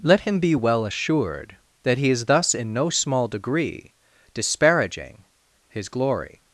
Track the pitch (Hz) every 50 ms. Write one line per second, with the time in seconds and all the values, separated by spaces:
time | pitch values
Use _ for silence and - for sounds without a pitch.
0 | - 147 185 202 - 214 202 185 170 170 160 131 110 113 117 113 110 101 - -
1 | - - 156 151 113 85 73 69 - - - _ _ _ _ _ _ 127 123 131
2 | 139 131 131 120 117 - 143 165 175 - 147 117 117 110 110 123 147 170 - -
3 | - 143 135 131 123 110 107 101 - 120 135 170 156 98 - - - - _ _
4 | _ _ _ _ _ _ _ 117 107 - - - 151 156 175 160 113 90 - 80
5 | 69 65 - - - _ _ _ _ _ _ _ _ _ _ 107 98 - - 123
6 | 131 139 123 92 67 - - _ _ _